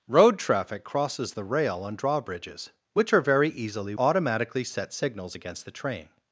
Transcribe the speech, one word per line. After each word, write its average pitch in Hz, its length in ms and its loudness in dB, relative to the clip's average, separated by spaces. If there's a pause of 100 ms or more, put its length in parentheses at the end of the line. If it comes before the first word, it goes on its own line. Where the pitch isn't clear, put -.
Road 185 320 6
traffic 101 440 -2
crosses 139 520 -4
the 107 80 -6
rail 101 400 -2
on 104 120 -6
drawbridges, 101 760 -6 (220)
which 220 200 2
are 190 80 6
very 139 280 4
easily 104 480 -6
automatically 127 680 0
set - 280 -6
signals 101 440 -6
against 85 320 -12
the 95 40 -14
train. 101 380 -8 (220)